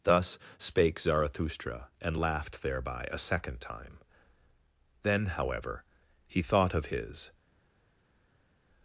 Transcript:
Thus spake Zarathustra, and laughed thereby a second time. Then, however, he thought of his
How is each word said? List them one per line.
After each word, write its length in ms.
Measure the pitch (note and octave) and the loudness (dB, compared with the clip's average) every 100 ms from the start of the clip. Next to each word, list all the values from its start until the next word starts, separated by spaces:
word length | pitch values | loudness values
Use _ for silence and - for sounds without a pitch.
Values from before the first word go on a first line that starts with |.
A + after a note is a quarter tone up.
Thus 360 | - F2 F2+ - - - | 6 4 4 -6 -12 -6
spake 420 | - - E2 D#2 | 0 4 4 4
Zarathustra, 880 | E2 D2+ D2 - D#2 - - A#1+ B1 _ | 2 2 2 0 -4 -2 -8 -10 -14 _
and 200 | F2 D#2+ | -4 0
laughed 420 | D#2+ D2+ - - | 0 -2 -6 -6
thereby 460 | C2+ C2 B1+ B1 B1+ | -4 -4 -6 -8 -6
a 60 | - | -4
second 420 | - F2+ - A#1+ | -2 -2 -4 -10
time. 400 | - A1 - - _ _ _ _ _ _ _ _ _ _ | -12 -12 -14 -20 _ _ _ _ _ _ _ _ _ _
Then, 240 | G#2 G2+ G#2 | 2 4 2
however, 560 | D#2+ C2 B1 B1 G#1+ _ _ _ _ _ | -2 -2 -2 -6 -10 _ _ _ _ _
he 140 | F#2 | -2
thought 320 | E2+ G#2 F#2 | 4 4 4
of 140 | E2 D2 | 2 -2
his 440 | A#1+ A1 - - _ _ _ _ _ _ _ _ _ _ _ _ _ _ _ | -6 -6 -8 -10 _ _ _ _ _ _ _ _ _ _ _ _ _ _ _